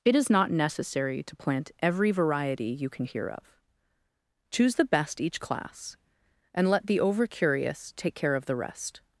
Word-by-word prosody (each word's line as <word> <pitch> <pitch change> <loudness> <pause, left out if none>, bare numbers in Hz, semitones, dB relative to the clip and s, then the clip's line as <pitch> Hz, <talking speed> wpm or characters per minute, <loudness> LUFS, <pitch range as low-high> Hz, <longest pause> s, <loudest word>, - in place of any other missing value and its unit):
It 240 +2 +6
is 280 -4 +4
not 195 -2 +6
necessary 145 -4 -1
to - - -14
plant 140 -1 -3
every 180 +5 +3
variety 145 - +1
you 130 +4 -4
can 130 - -6
hear 130 - -5
of. - - -14 0.9
Choose 245 0 +4
the 335 - +5
best 150 - 0
each 160 - -2
class, - - -7 0.6
and 180 +1 +4
let 200 +1 +3
the 205 - +3
over 205 +5 +3
curious 155 -7 -1
take 170 - -3
care 145 -4 +1
of 135 0 -3
the 135 - -1
rest. 120 - -7
160 Hz, 175 wpm, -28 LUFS, 135-200 Hz, 0.9 s, It